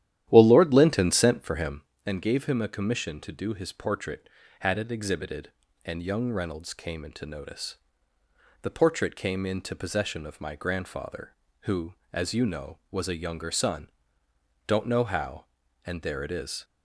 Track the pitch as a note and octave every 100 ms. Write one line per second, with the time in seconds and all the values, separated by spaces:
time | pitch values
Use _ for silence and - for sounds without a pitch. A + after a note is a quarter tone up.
0 | _ _ _ A#2 A2+ B2 F3 C3 D#3+ -
1 | F2+ - A#2+ A#2+ - D#2 D#2 D2 _ _
2 | - F#2+ G#2 C3+ C#3+ B2+ G#2 - G2+ B2
3 | - D2 - D2 G2+ G2 F2+ - - G2+
4 | - - - _ - _ F#2+ G2+ A2+ A#2
5 | G2+ E2+ - D2+ D#2 _ _ _ - E2+
6 | F2 G2+ B2 G#2 E2+ D2+ F2 - - D#2+
7 | D2 - D2+ D2+ C#2+ - - - _ _
8 | _ _ _ _ _ _ - - E3 E3
9 | F#2 - G2+ F#2+ F#2+ F#2+ - F2 F2+ G#2
10 | G#2 F2 D2+ - D2+ D2+ F2 F#2 F2+ -
11 | - - - _ _ _ - F#2 E2 -
12 | _ F2 F2+ A2 B2 D#2 C#2+ D#2+ _ F#2+
13 | F2 E2+ E2+ E2 E2 - B2 D#2 D2 _
14 | _ _ _ _ _ _ - G#2+ A#2+ A#2+
15 | A#2 F2 C2+ D2 _ _ _ _ - F2
16 | E2 C#2 D2 E2+ C2+ - - _